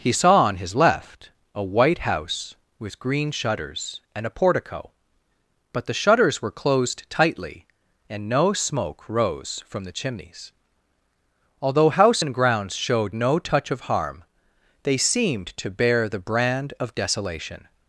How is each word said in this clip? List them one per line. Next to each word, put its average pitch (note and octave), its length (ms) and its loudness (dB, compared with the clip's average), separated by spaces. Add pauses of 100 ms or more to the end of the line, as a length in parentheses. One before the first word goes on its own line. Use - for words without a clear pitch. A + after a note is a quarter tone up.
He B2+ 100 0
saw F3 340 6
on G2+ 100 -2
his F#2 180 -8
left - 560 0 (240)
a G#2 100 -6
white A#2 360 2
house - 560 -4 (240)
with G#2 180 -10
green D3 340 -4
shutters E2 680 -6 (140)
and G#2+ 100 -8
a A2+ 60 -4
portico. - 580 0 (840)
But A#2+ 120 -4
the B2 80 -4
shutters G#3 480 4
were A2 80 -6
closed C3 580 -2
tightly F#2 600 -2 (420)
and G#2 180 -8
no C#3+ 240 2
smoke A2 560 -4
rose G2 600 -2
from G#2 160 -8
the F#2 80 -12
chimneys. - 600 -10 (1080)
Although D3 300 4
house G#3 340 4
and C#3+ 140 -2
grounds A#2 400 0
showed A2 400 -2
no B2 260 0
touch - 320 -2
of C3+ 160 -6
harm, E2 380 -2 (580)
they C#3 140 0
seemed C3+ 500 0 (120)
to G#2 120 -6
bear A#2+ 380 2
the G#2 100 -6
brand B2 580 -2
of B2 160 -6
desolation. F#2 760 -6 (200)